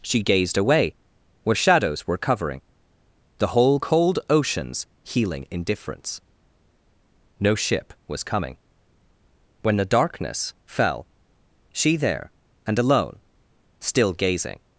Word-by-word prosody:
She 120 -4 0
gazed 95 -2 +3
away 100 - +4 0.5
where - - +2
shadows - - +4
were - - -1
covering 70 -2 -2 0.8
The - - +2
whole 130 +4 +4
cold 170 +5 +2
ocean's 85 - +1 0.2
healing 85 - -2
indifference. 95 +4 -6 1.2
No 105 +1 +3
ship 105 - -1
was - - -5
coming. 65 - -4 1.1
When 110 -2 +2
the 100 - +2
darkness 95 - 0
Fell, - - -1 0.7
she 155 +2 +3
there, 145 -4 -2 0.3
and 110 +1 -1
alone, 135 +3 +2 0.6
still 95 - +2
gazing. 90 0 -2
105 Hz, 110 wpm, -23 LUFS, 90-130 Hz, 1.2 s, away